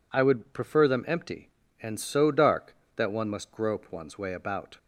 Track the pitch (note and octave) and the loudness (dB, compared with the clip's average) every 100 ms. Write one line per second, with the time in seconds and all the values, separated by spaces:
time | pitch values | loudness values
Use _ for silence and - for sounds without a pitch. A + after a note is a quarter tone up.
0 | _ C3+ C3+ B2 - - A#2+ D#3 D3 B2+ | _ 2 2 2 -4 -10 0 4 4 2
1 | A#2 E3+ - D#2+ - _ _ _ A2 G#2+ | -2 -6 -6 -14 -14 _ _ _ -10 -8
2 | - C#3+ D3+ C#3+ C#3+ E2 - _ _ - | -4 2 2 6 4 4 -4 _ _ -4
3 | A2 A2 G#2+ G#2 - - A2 G#2 - F#2 | -2 -2 -4 -6 -10 -4 -2 -2 -8 -14
4 | D#2+ - F#2+ F2+ G#2 G2 D2 - | -14 -10 -8 -8 -6 -8 -10 -20